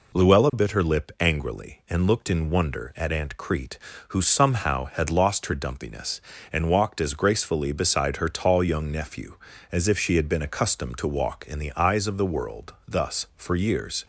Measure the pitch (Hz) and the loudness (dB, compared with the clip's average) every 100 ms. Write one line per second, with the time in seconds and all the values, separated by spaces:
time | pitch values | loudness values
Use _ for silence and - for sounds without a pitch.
0 | _ 90 92 98 139 120 101 101 82 78 | _ 4 8 8 6 2 2 2 2 0
1 | - - 85 76 64 50 - - _ 85 | -2 0 0 0 -4 -8 -12 -20 _ 0
2 | 90 120 - 87 80 90 78 64 62 - | 2 0 0 -2 2 0 0 -4 -10 -6
3 | 80 80 71 - - 85 62 - - - | -4 -2 -4 -10 -4 -4 -4 -14 -16 -20
4 | - 98 90 - 139 120 82 65 65 - | -4 -2 0 4 4 2 -2 -2 -4 -4
5 | 80 85 98 98 - 73 71 65 65 57 | 0 4 2 0 -4 -4 -4 -8 -12 -12
6 | - - - - - 80 82 92 110 - | -12 -12 -14 -20 -8 -2 2 4 2 0
7 | 76 71 98 110 - 80 71 73 90 76 | -4 2 2 2 -2 -2 -2 -2 0 0
8 | 69 71 82 - 95 90 90 78 76 78 | 0 -2 -4 0 2 4 2 0 -2 -6
9 | 71 - 50 - - - - 90 90 101 | -6 -10 -14 -16 -20 -20 -6 -2 2 0
10 | - 85 76 82 73 - 113 - 62 62 | 2 2 2 -2 -2 -2 -2 -2 -6 -4
11 | 78 69 64 - - 76 73 76 87 104 | -4 -2 -2 -4 -10 -8 -6 0 2 2
12 | 101 98 95 73 55 55 - - - 90 | -2 -2 -2 0 -4 -10 -16 -20 -4 -2
13 | 67 - - _ - 87 107 87 90 - | -2 -6 -10 _ -2 0 0 -2 -4 -8